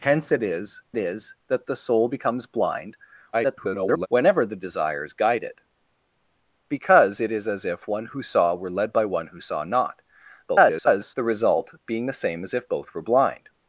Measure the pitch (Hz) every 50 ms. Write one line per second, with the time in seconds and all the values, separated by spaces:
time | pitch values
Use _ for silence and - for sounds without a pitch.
0 | - 139 143 160 156 - 156 127 113 98 82 85 104 104 - - _ _ - 113
1 | 98 87 95 110 - - - _ _ _ 131 123 _ - 135 - - - 120 110
2 | 113 123 139 131 - 127 117 127 120 _ _ 117 95 85 - - 78 104 110 _
3 | - _ - - - _ - 117 117 135 - - - 101 92 - 95 98 139 170
4 | 90 - 117 123 135 185 196 165 120 101 107 92 92 90 - 92 78 76 76 71
5 | 76 76 - - 104 110 120 113 - 60 - _ _ _ _ _ _ _ _ _
6 | _ _ _ _ _ _ _ _ _ _ _ _ _ _ 147 131 - - 190 170
7 | - 98 101 - 117 107 113 107 104 110 101 95 - 92 87 - - - 104 107
8 | 113 110 - 139 - - - 107 87 85 87 87 95 90 90 95 107 110 - 117
9 | 110 101 90 82 82 - 87 87 - - 90 78 76 85 113 127 123 - - _
10 | _ _ _ _ - - - - _ - - 196 175 120 80 80 - 147 101 98
11 | 104 - - - 120 113 110 104 113 101 85 82 - - - _ _ - 113 113
12 | 120 135 131 - - 95 82 85 92 95 - 123 - _ 85 73 69 - _ 82
13 | 80 101 117 131 131 98 62 - _ - _ _ _